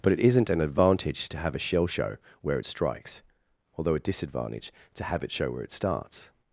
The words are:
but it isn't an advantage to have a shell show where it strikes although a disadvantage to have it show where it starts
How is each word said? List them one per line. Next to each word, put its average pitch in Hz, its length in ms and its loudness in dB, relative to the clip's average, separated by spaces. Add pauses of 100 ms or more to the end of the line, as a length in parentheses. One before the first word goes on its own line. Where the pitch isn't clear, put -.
but 98 120 6
it 85 60 2
isn't 120 300 6
an 85 120 2
advantage 80 680 2
to - 80 -6
have 76 180 -2
a 82 40 -4
shell 87 280 2
show 52 300 -4 (240)
where 71 180 0
it 57 60 -6
strikes - 600 -6 (540)
although 82 180 0
a 76 40 0
disadvantage 60 720 -6 (220)
to - 100 -10
have 80 180 -2
it - 80 -8
show 67 200 -2
where 60 120 -8
it - 100 -12
starts - 580 -6 (220)